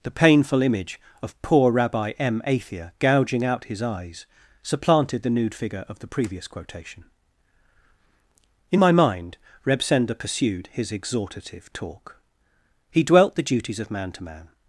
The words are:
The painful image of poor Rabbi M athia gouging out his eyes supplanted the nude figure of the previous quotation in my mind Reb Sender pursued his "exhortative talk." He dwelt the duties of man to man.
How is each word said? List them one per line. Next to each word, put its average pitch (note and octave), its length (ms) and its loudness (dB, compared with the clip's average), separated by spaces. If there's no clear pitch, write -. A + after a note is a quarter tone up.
The B2+ 80 -8
painful D3 500 6
image A2+ 380 -2
of - 200 -12
poor C3 300 4
Rabbi A#2 480 -2
M A#2 280 -2
athia G2+ 520 -4
gouging C3 460 2
out B2 200 -4
his G#2+ 180 -8
eyes F2+ 440 -10
supplanted C#3+ 600 0
the B2+ 60 -2
nude A#2 260 0
figure G#2 360 -8
of G#2+ 100 -14
the - 80 -16
previous G2 400 -6
quotation - 580 -16
in F#3 100 4
my F3+ 140 6
mind F#2+ 440 2
Reb C3+ 180 0
Sender A#2+ 320 2
pursued G2 580 -4
his A#2 180 -6
"exhortative G2+ 840 -8
talk." - 480 -14
He E3 120 2
dwelt F3+ 320 6
the - 80 -2
duties A2 360 -4
of A2 120 -8
man F#2+ 220 -6
to - 100 -16
man. D#2+ 260 -16